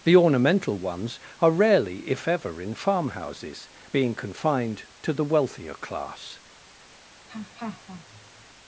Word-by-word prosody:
The 170 +2 +7
ornamental 155 - +5
ones 95 +6 -6 0.2
are 165 -1 +7
rarely 180 - +3
if 135 +3 -3
ever 165 - -2
in 100 +5 -7
farmhouses, 130 - -4 0.2
being 130 -4 +1
confined 115 +1 -3 0.2
to 160 - -1
the 155 +1 -1
wealthier 145 -4 -1
class. - - -10
135 Hz, 105 wpm, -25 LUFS, 100-165 Hz, 0.2 s, The